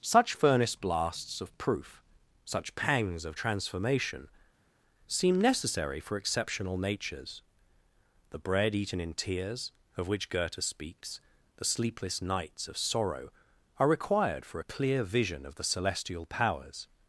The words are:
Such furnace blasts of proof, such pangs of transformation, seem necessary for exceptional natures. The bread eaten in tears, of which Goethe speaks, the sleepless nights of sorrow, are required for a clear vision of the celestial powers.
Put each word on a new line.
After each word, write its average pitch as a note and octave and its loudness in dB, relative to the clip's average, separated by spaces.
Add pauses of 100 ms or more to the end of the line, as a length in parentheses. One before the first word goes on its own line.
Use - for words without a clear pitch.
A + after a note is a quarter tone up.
Such - 8
furnace B2+ 6
blasts E2 -2
of F#2 -10
proof, - -2 (420)
such - -4
pangs G2+ 0
of E2 -8
transformation, G#2 -2 (800)
seem F#3 4
necessary A#2 2
for - -4
exceptional G2 -2
natures. F#2 -4 (880)
The - -10
bread G#2 2
eaten F#2+ 0
in E2 -4
tears, G2 -4 (240)
of F2+ -4
which G2+ 0
Goethe F2 -2
speaks, - -8 (340)
the - -8
sleepless - -2
nights F2+ -4
of - -12
sorrow, F#2 -2 (480)
are C3+ 4
required D#3 2
for - -8
a D#2+ -6
clear C3+ 0
vision F2+ 0
of C#2 -12
the - -8
celestial F2+ -2
powers. - -2 (220)